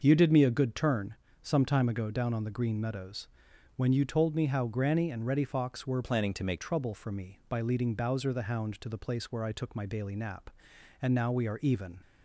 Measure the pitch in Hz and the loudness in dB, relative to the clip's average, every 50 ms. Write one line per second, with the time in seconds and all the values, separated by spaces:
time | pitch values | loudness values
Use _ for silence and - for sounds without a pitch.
0 | - 139 160 156 175 160 160 156 139 127 117 147 139 120 - - - 151 131 107 | 8 6 8 8 8 8 8 8 8 6 4 2 2 0 0 -2 0 0 0 0
1 | 98 101 113 - _ _ - _ - - - 139 131 - 147 135 127 120 113 120 | -2 -6 -10 -16 _ _ -20 _ -4 0 2 2 4 4 2 2 2 2 0 -2
2 | 113 107 104 127 120 120 117 113 107 107 101 120 120 113 110 107 113 113 110 98 | -4 -2 -2 -2 0 0 0 -2 -4 -4 -4 -2 -2 -2 0 -2 -2 -4 -6 -8
3 | 92 95 104 - - - - - - - - - - - _ - 127 127 131 135 | -12 -12 -12 -14 -14 -16 -20 -20 -20 -20 -20 -20 -20 -16 _ 0 2 4 4 4
4 | 139 - - 156 160 165 151 160 156 139 135 135 123 117 107 127 131 143 156 165 | 2 2 2 2 2 2 2 0 0 0 0 -2 -2 -2 -2 0 0 2 2 2
5 | 170 165 127 113 113 120 135 143 139 - - 131 123 123 - - - 135 127 127 | 0 0 -2 -4 -2 -2 0 0 -2 -2 -2 -4 -4 -4 -8 -10 -6 -2 -2 -2
6 | 120 - 127 110 104 101 95 - 98 95 90 - - - 170 160 127 117 101 - | 0 0 0 2 2 0 -2 -2 -2 -2 -2 -4 -4 -4 -4 -2 -2 -4 -8 -8
7 | - 113 101 98 92 92 95 _ _ _ 123 117 113 117 123 123 123 120 110 104 | -8 -8 -6 -6 -8 -10 -16 _ _ _ -4 -2 0 0 0 2 0 0 0 0
8 | 117 120 131 135 120 135 123 127 104 101 120 113 110 107 101 - - 113 110 104 | 0 0 -2 0 0 -2 -2 -2 -2 -2 -2 -2 -2 -4 -6 -6 -8 -8 -8 -6
9 | - - 123 117 - - - 113 110 110 107 - - - - 113 104 95 110 107 | -4 -4 -4 -4 -4 -6 -6 -4 -4 -4 -4 -6 -8 -8 -6 -8 -6 -4 -4 -4
10 | 104 98 98 104 113 107 92 85 - - - - - - - - - - - _ | -4 -4 -6 -6 -6 -6 -8 -10 -14 -20 -20 -20 -20 -20 -20 -20 -20 -20 -10 _
11 | - 127 127 123 117 120 123 127 120 107 104 - - 143 127 95 98 90 87 90 | 0 2 2 2 2 0 0 0 0 -2 -4 -2 0 0 0 0 -4 -10 -14 -18
12 | - _ _ _ | -20 _ _ _